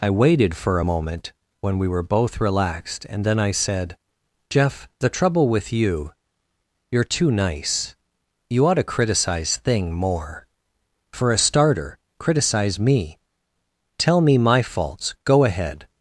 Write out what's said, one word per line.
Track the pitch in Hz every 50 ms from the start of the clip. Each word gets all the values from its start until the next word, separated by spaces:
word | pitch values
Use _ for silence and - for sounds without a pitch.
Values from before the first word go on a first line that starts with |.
I | 104 101
waited | 98 101 120 156 170 147 110 90 82
for | - - 101 92 87
a |
moment | 82 87 85 82 80 80 82 87 - - _ _ _ _ _ _
when | - 101 95 95
we | 95
were | 92 90 90 87
both | - 104 107 120 113 - -
relaxed | 113 101 98 98 95 87 80 82 - - - - - -
and | 104 104 98
then | 107 107 110
I | 104 101
said, | 98 - - - 101 92 92 85 - _ _ _ _ _ _ _ _ _ _ _
"Jeff, | - 139 139 139 - - - - _ _
the | - 123
trouble | - - 180 185 170 170 151 120
with | 113 104 - - 120
you | 113 113 101 87 78 73 76 _ _ _ _ _ _ _ _ _ _ _ _ _ _ _ _
you're | - 123 117
too | _ - - 180 151
nice. | 117 101 98 92 78 76 - - - - - - - _ _ _ _ _ _ _ _ _ _ _
You | 120 123 143
ought | 170 185
to | 156 -
criticize | - - - 120 110 98 - - - 87 82 80 - -
thing | - _ 131 120 107 90 85 82
more. | 85 90 95 90 80 78 80 80 - _ _ _ _ _ _ _ _ _ _ _ _ _ _ -
For | - 127 120 113
a |
starter, | 101 - - - 147 147 156 131 87 71 67 - _ _ _ _ _
criticize | - - 165 151 127 - - 107 104 104 92 92
me. | 107 127 139 123 85 76 - _ _ _ _ _ _ _ _ _ _ _ _ _ _ _ _ -
Tell | - 160 170 180
me | 165 151 139
my | 123 117 117 120 127 117
faults. | - - - 82 71 - - - - - _ _
Go | - 139 143 139
ahead." | 117 85 92 87 73 71 73 - _ _ _